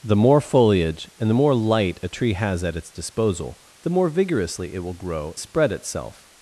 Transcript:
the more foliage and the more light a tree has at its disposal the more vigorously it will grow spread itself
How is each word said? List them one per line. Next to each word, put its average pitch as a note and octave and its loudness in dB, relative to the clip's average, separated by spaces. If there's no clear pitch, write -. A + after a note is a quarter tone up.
the G#2+ 2
more C3 6
foliage F#2+ 2
and A2 0
the A2 2
more C#3 4
light A2 0
a F2+ -6
tree A#2+ -2
has F#2 -2
at E2 -4
its E2 -10
disposal F2 -6
the - -4
more F3+ 0
vigorously D3+ -2
it F#2 -8
will F2+ -8
grow E2 -8
spread D3 -2
itself - -10